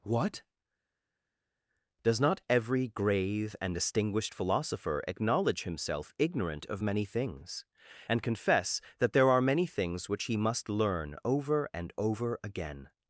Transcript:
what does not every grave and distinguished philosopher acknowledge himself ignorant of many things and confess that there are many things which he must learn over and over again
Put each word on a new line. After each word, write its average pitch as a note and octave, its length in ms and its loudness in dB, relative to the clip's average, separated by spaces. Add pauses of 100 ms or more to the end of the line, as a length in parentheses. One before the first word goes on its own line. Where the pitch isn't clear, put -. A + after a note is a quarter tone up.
what A#2 380 -2 (1600)
does A2+ 160 4
not D#3 280 2
every B2 380 2
grave G#2 720 0
and F2+ 140 -2
distinguished G#2 580 0
philosopher F#2 760 -2
acknowledge A2 540 0
himself D#2 560 -6
ignorant A2 480 0
of G#2 180 -4
many G#2 220 0
things G#2 600 -6 (440)
and A#2 120 2
confess A#2 600 0 (180)
that A#2+ 140 2
there C3 180 6
are B2+ 100 6
many C#3+ 260 2
things F2+ 420 -2
which G#2 160 -2
he A2 120 -2
must A2 320 0
learn F#2 540 0
over C#3+ 500 0
and F2 240 -6
over A2 460 -2
again D2 480 -8 (180)